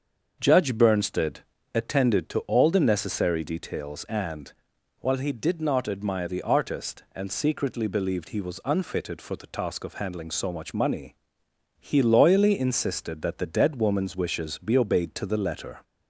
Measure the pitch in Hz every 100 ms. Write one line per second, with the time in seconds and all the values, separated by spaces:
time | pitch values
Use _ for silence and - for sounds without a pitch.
0 | _ _ _ _ - 160 139 110 117 104
1 | - 90 78 - _ _ _ 113 - 143
2 | 127 101 80 110 - 113 151 185 131 104
3 | 95 - 92 82 80 82 - 82 71 76
4 | - 110 90 78 71 _ _ _ _ _
5 | 127 131 143 123 147 170 156 131 120 101
6 | 101 92 87 90 - 139 - 71 - -
7 | _ - 95 - 147 147 135 117 107 101
8 | 95 90 - 107 90 90 131 170 180 92
9 | - 82 - 92 - - 87 - 87 -
10 | 98 87 82 - 98 85 80 107 135 95
11 | 65 _ _ _ _ _ _ _ - 143
12 | 120 110 151 196 208 202 127 120 101 -
13 | - 80 87 - 82 107 143 139 110 98
14 | 95 92 87 - 80 - 90 127 107 92
15 | 85 - 95 107 92 78 64 60 _ _